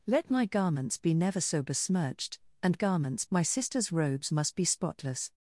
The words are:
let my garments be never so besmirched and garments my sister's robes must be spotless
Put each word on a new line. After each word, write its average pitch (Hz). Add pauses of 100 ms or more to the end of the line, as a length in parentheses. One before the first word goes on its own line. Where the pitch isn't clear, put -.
let 262
my 254
garments 175
be 170
never 180
so 156
besmirched 147 (240)
and 180
garments 165
my 175
sister's -
robes 147
must 151
be 180
spotless - (180)